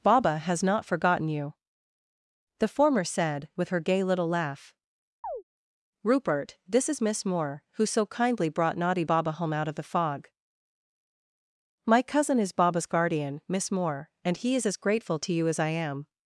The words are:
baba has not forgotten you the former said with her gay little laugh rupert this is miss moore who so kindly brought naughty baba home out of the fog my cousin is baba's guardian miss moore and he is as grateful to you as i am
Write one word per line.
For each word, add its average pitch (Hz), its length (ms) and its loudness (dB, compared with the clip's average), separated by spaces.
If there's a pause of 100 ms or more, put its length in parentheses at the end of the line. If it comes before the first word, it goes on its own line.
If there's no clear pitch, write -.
baba 196 360 4
has 165 240 -2
not 190 220 0
forgotten 175 420 0
you 147 260 -4 (1040)
the 220 80 2
former 277 360 2
said 156 520 -2
with 175 140 -2
her 180 100 0
gay 185 240 2
little 180 240 0
laugh 165 460 -4 (1300)
rupert 202 560 0 (100)
this 247 220 2
is 285 100 -4
miss 220 240 -2
moore 156 480 -4
who 220 140 0
so 214 180 0
kindly 233 460 0
brought 165 260 0
naughty 175 280 0
baba 160 300 0
home 156 200 -4
out 151 160 -2
of 156 80 -8
the 165 60 -8
fog 147 460 -4 (1600)
my 226 180 6
cousin 285 380 0
is 190 120 -2
baba's 175 340 2
guardian 156 600 -2
miss 190 240 -4
moore 160 400 -4 (140)
and 175 120 0
he 254 200 -2
is 240 100 0
as 196 100 -2
grateful 202 420 -2
to - 140 -4
you 165 160 2
as 160 120 0
i 156 80 0
am 156 380 -4 (200)